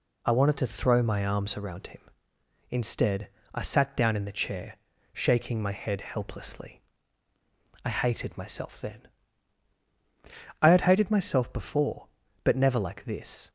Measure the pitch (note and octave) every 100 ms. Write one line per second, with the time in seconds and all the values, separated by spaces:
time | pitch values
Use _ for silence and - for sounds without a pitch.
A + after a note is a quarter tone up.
0 | _ _ - A#2+ C#3+ C#3+ A2+ - B2+ B2
1 | A#2 G#2 G2+ G2+ G2+ - G2 F2+ - -
2 | _ _ _ _ _ _ _ B2 A#2 -
3 | A2+ G2 G#2 _ _ - - D3 C#3 -
4 | A#2 G#2+ G2+ - - F#2+ G2 - _ _
5 | _ - - B2 - A2+ G2+ F#2+ - G2+
6 | - A2 G2 - - - - - _ _
7 | _ _ _ _ _ _ _ - A#2+ -
8 | B2 A#2 A#2+ - F#2 - F#2+ - G#2+ A2
9 | - _ _ _ _ _ _ _ _ _
10 | _ _ - - - - D#3 F3 - F#3+
11 | G#3 G#3 - C3+ A#2+ - - D3 C#3 -
12 | - _ _ _ - B2 C3+ B2 F2+ -
13 | - F2 - - -